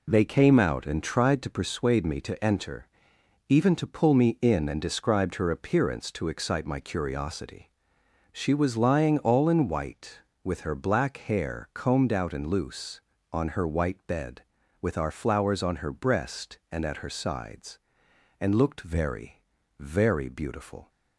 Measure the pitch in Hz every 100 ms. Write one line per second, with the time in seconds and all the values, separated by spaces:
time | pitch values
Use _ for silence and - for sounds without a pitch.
0 | - 110 110 - 139 131 90 67 67 78
1 | - - 127 139 107 - 90 - 123 117
2 | 82 69 - 95 107 98 - 62 - _
3 | _ _ _ _ _ 139 185 170 - -
4 | 160 135 120 - 123 95 73 78 85 -
5 | - 104 95 - 87 80 - 175 98 58
6 | - - 82 76 - 82 78 71 - 87
7 | 71 67 73 - - 50 - _ _ _
8 | _ _ _ - - 143 143 113 120 143
9 | 156 151 - 123 156 170 113 76 69 -
10 | - - _ _ 92 85 78 71 92 110
11 | 135 - - 104 69 58 - - 131 131
12 | 127 104 87 76 73 98 67 - - -
13 | _ _ _ 82 82 101 85 78 90 95
14 | - 85 64 64 _ _ _ _ 90 85
15 | 80 - 117 104 101 98 92 82 76 67
16 | 131 107 64 - - - _ 82 78 73
17 | 73 - 98 67 55 - - - _ _
18 | _ _ _ _ 98 107 143 - 85 85
19 | 76 55 57 _ _ _ _ _ 71 82
20 | 110 78 65 64 69 78 - - - _
21 | _